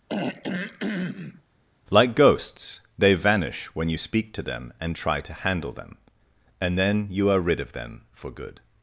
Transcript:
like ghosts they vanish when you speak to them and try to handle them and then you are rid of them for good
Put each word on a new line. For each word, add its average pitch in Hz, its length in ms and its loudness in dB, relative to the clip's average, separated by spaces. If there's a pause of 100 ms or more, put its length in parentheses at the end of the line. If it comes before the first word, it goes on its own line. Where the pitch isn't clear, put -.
(1900)
like 113 260 6
ghosts - 680 2 (180)
they 98 140 8
vanish 95 540 0
when 80 200 -4
you 80 100 0
speak 110 380 -4
to - 80 -8
them 62 380 -10
and 82 160 -4
try 76 240 -2
to 80 120 -14
handle 80 400 -4
them - 260 -16 (640)
and 90 160 0
then 101 360 2
you 98 180 2
are 95 100 4
rid 85 200 0
of 69 140 -10
them 58 280 -12 (120)
for - 160 -12
good 58 320 -14 (200)